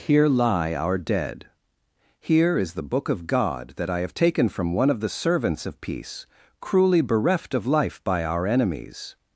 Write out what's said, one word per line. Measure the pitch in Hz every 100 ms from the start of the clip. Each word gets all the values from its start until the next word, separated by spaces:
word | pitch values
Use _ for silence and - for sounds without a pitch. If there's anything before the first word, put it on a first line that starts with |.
| -
Here | 147 151
lie | 127 120 92 80
our | 73 85 95
dead. | 82 101 69 60 - _ _ _ _ _ _ _
Here | - 160 170 160
is | 90
the | 87
Book | 73 131 -
of | 104 82
God | 131 98 65 64
that | - 85
I | 90
have | 90
taken | - 170 165 117
from | - 85
one | 90 139
of | 120
the | 104
servants | - 160 175 113 78 -
of | -
peace, | - 65 57 - - _ _ _
cruelly | - 190 185 175
bereft | 135 110 135 185 -
of | 127 107
life | 151 98 -
by | - 90
our | 80 85 95
enemies! | 123 107 69 57 - - - _